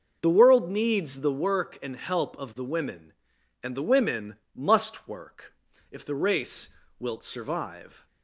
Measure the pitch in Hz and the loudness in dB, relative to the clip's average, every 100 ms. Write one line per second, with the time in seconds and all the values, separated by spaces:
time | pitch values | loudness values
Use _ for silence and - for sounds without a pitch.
0 | _ _ 165 175 254 254 175 202 233 220 | _ _ 2 8 8 8 4 -2 2 0
1 | 151 135 143 135 180 190 165 - 139 123 | 0 -2 -2 -2 -2 -2 -4 -10 -12 -10
2 | - 185 143 - 131 120 127 165 139 90 | -4 -2 -2 -6 -12 -8 -4 -4 -4 -10
3 | 80 _ _ _ _ _ 127 127 165 269 | -20 _ _ _ _ _ -8 -6 2 4
4 | 196 117 104 107 _ 123 147 214 - - | 4 -2 -8 -16 _ -6 2 2 2 -8
5 | - 101 76 - - _ _ _ _ 131 | -12 -12 -12 -20 -20 _ _ _ _ -14
6 | - 143 190 175 117 - - - _ _ | -8 -2 0 0 0 -2 -2 -12 _ _
7 | 120 113 - 123 113 170 110 87 92 - | -6 -6 -6 -6 -4 -6 -6 -12 -18 -20
8 | _ _ | _ _